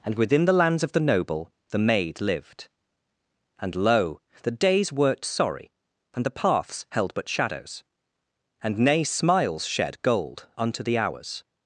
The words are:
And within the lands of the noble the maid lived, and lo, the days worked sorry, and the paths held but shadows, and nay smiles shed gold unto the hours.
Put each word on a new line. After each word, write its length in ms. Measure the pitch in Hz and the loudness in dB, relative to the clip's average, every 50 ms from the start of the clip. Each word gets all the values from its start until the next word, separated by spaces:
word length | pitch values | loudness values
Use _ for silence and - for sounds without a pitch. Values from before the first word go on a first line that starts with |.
| - | -4
And 120 | 107 107 | -4 0
within 300 | 110 113 101 139 151 170 | 0 2 2 4 4 4
the 80 | 180 185 | 4 4
lands 300 | 180 170 165 165 160 165 | 4 4 2 2 0 -2
of 100 | 151 - | 0 0
the 60 | 165 | 0
noble 520 | 156 147 113 92 82 - 80 78 82 - _ _ _ _ | 2 4 2 2 2 -2 -4 -6 -6 -10 _ _ _ _
the 100 | - 104 | -2 0
maid 400 | 107 113 113 104 90 82 80 - | 2 4 2 2 0 -2 -4 -4
lived, 460 | 101 101 90 73 - - - - - _ _ _ _ _ _ _ _ _ _ _ _ _ _ _ _ _ _ _ | -2 -2 -2 -2 -4 -12 -20 -20 -20 _ _ _ _ _ _ _ _ _ _ _ _ _ _ _ _ _ _ _
and 160 | - 95 87 | -8 -6 -2
lo, 440 | 90 98 110 120 113 92 82 73 - _ _ _ - - | 0 2 4 4 4 2 0 -4 -10 _ _ _ -6 -6
the 80 | 120 | -6
days 400 | 117 - - 185 190 202 202 - | -2 2 2 2 4 2 0 -2
worked 340 | 147 139 143 135 127 - - | 0 2 2 2 2 -2 -6
sorry, 460 | - - - 160 101 71 65 - _ _ _ _ _ _ _ _ _ _ | -8 -2 0 0 0 -2 -6 -12 _ _ _ _ _ _ _ _ _ _
and 100 | 123 120 | -4 -4
the 60 | 131 | -4
paths 540 | _ - - 196 151 95 - - - - - _ | _ 0 2 2 2 2 0 -4 -12 -14 -14 _
held 220 | - 117 98 92 - | -2 -2 -2 -2 -4
but 160 | 101 - - | -8 -8 -4
shadows, 540 | - - 135 107 80 67 - - - - _ _ _ _ _ _ _ _ _ _ _ _ _ _ _ _ - | -2 -2 -2 -2 -2 -8 -12 -14 -18 -18 _ _ _ _ _ _ _ _ _ _ _ _ _ _ _ _ -4
and 140 | 110 104 | -4 0
nay 260 | 104 120 139 147 165 151 | 2 2 4 4 2 0
smiles 600 | - - - - 165 180 190 147 98 80 78 - | -2 -2 0 2 2 2 2 2 0 -4 -6 -8
shed 360 | - - - 98 71 - _ | -6 -2 -2 -2 -4 -4 _
gold 460 | - 127 120 101 80 67 62 - - _ _ | 0 0 0 0 -2 -6 -10 -16 -20 _ _
unto 260 | - 113 117 110 - 107 | -4 -4 -4 -2 -4 -2
the 140 | 117 117 | -2 0
hours. 460 | 113 110 92 - 64 - - - - _ _ _ _ _ | 0 0 -2 -4 -8 -12 -14 -14 -14 _ _ _ _ _